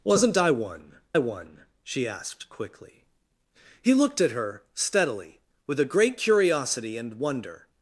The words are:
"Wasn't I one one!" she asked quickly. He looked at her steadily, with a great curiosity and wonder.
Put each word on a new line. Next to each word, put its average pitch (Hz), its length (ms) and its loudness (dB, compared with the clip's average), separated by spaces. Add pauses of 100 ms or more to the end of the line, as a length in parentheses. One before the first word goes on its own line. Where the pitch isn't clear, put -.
"Wasn't 247 320 4
I 175 140 4
one 90 460 -4 (220)
one!" 95 440 -4 (220)
she 123 260 -6
asked - 400 -12
quickly. - 560 -14 (760)
He 247 100 4
looked 277 260 4
at 160 120 4
her 107 320 -6 (100)
steadily, 113 720 -2 (240)
with 143 120 -2
a 147 60 4
great 208 340 2
curiosity 147 800 0
and 113 220 -10
wonder. 120 480 -6 (140)